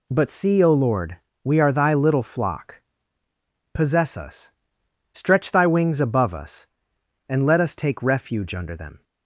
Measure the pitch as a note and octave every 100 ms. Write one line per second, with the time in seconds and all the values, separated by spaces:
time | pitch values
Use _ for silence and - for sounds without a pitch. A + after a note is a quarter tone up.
0 | _ B2+ C#3 - G3 G3+ E3+ D3 C3 G#2
1 | E2 F2 _ _ B2+ D#3 D3 C3+ D3 D3
2 | D3+ D3+ A2+ - G2+ D#2 - - _ _
3 | _ _ _ _ _ _ _ - D#3 E3
4 | D#3+ - C#2+ - - _ _ _ _ _
5 | _ - - F#3+ - F#3 F3 E3+ E3 C#3+
6 | C3 B2+ A#2+ E2 D#2+ - - _ _ _
7 | _ _ - C3 C#3 E3+ E3+ - D3+ -
8 | B2 C3+ - A2 F#2+ F#2 E2+ E2 D2+ -
9 | _ _